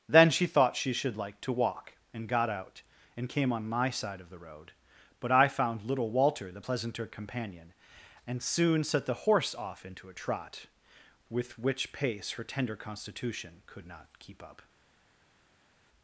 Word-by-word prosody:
Then 165 +1 +11
she 180 +4 +3
thought 130 -7 +5
she 130 - 0
should 120 -2 -2
like 105 -1 -7
to 130 - -3
walk, 125 -1 -1 0.2
and 115 -1 -8
got 120 -1 +2
out, 95 -3 -7 0.3
and 125 +1 -6
came 135 -1 +1
on 110 -1 -4
my 125 +3 +1
side 100 -6 -5
of 85 - -20
the 90 - -15
road; 80 -3 -17 0.5
but 120 - -3
I 135 +2 +9
found 115 -5 -1
little 120 -3 -1
Walter 130 -7 +2
the 100 +2 -13
pleasanter 115 -1 -4
companion, 100 -6 -9 0.5
and 125 0 -5
soon 165 -2 +3
set 150 -2 0
the 125 -2 -3
horse 210 - +4
off - - -9
into 95 0 -14
a - - -16
trot, - - -6 0.6
with 120 +1 -4
which 130 +3 -1
pace 115 -9 -3
her 115 - -8
tender 125 -3 -3
constitution 105 -3 -8
could - - -16
not - - -19
keep - - -18
up. - - -18
120 Hz, 170 wpm, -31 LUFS, 105-130 Hz, 0.6 s, Then